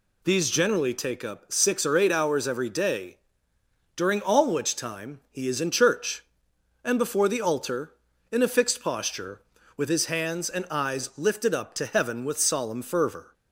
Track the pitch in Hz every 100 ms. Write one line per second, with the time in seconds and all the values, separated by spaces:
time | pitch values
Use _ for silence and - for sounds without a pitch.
0 | _ _ - 190 143 151 190 202 135 120
1 | 135 120 113 101 _ - 196 185 147 156
2 | 196 170 151 147 127 123 123 107 196 113
3 | 90 - _ _ _ _ _ _ _ -
4 | 180 208 190 240 302 156 113 - 120 101
5 | 110 147 _ 135 131 123 165 - 202 -
6 | - - _ _ _ _ _ _ 240 247
7 | 226 196 202 233 190 143 - 123 156 _
8 | _ _ _ 233 247 247 240 - 170 117
9 | - - 95 104 _ _ _ - 143 165
10 | - 165 160 170 170 180 180 151 135 131
11 | 127 - 185 208 233 147 110 - 135 214
12 | 123 117 131 156 - 147 117 120 123 175
13 | 135 - - _ _